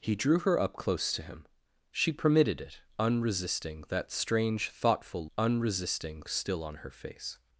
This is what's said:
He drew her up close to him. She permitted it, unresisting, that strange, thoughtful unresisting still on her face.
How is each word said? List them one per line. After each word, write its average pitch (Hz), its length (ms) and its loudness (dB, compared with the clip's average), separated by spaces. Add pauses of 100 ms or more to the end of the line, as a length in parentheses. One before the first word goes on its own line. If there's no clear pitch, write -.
He 110 140 0
drew 151 240 2
her 175 200 2
up 95 140 0
close - 400 -2
to - 80 -6
him. 76 240 -12 (460)
She - 200 0
permitted 151 480 4
it, - 220 -12 (160)
unresisting, 107 920 0
that - 220 -2
strange, 113 580 0
thoughtful - 680 0
unresisting 98 920 -2
still 90 340 -4
on 76 140 -8
her - 140 -12
face. - 480 -12 (220)